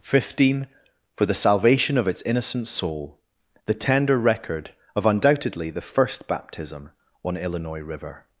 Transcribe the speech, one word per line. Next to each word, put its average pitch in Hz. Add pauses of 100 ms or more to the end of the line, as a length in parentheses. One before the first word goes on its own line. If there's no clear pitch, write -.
Fifteen 135 (480)
for 104
the 95
salvation 117
of 104
its 90
innocent 120
soul," 76 (480)
the 107
tender 135
record 107 (220)
of 101
undoubtedly 107
the 78
first -
baptism 73 (340)
on 90
Illinois 82
river. 76 (160)